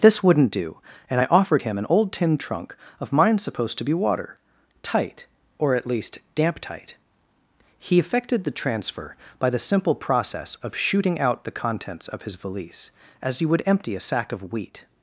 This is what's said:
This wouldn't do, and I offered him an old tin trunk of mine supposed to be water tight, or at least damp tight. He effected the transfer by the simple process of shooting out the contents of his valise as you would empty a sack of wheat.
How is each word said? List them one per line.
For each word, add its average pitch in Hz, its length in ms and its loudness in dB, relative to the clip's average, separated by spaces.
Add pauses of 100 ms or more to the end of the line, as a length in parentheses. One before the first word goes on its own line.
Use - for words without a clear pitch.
This 214 220 8
wouldn't 151 280 6
do, 85 280 -4 (320)
and 123 100 2
I 123 60 4
offered 175 380 4
him 104 140 -2
an 101 120 -2
old 202 240 2
tin 165 240 2
trunk - 380 -8 (260)
of 135 120 -6
mine 190 240 4
supposed - 420 -4
to - 40 -6
be 135 100 0
water 175 440 -2 (440)
tight, - 460 -4 (300)
or 143 180 2
at 123 100 -2
least 123 340 -4 (160)
damp 160 220 0
tight. - 380 -14 (800)
He - 220 2
effected 240 460 -2
the 147 60 -2
transfer - 680 -6 (200)
by 127 120 0
the 120 100 0
simple 185 340 2
process 120 680 -2
of 110 120 -8
shooting 185 440 0
out 127 240 0
the - 80 -8
contents - 560 -6
of - 160 -10
his 92 140 -6
valise 95 540 -8 (300)
as 131 200 -4
you 160 80 0
would 160 160 2
empty 190 320 0
a 87 40 -4
sack 120 300 -2
of 95 220 -8
wheat. - 320 -8 (180)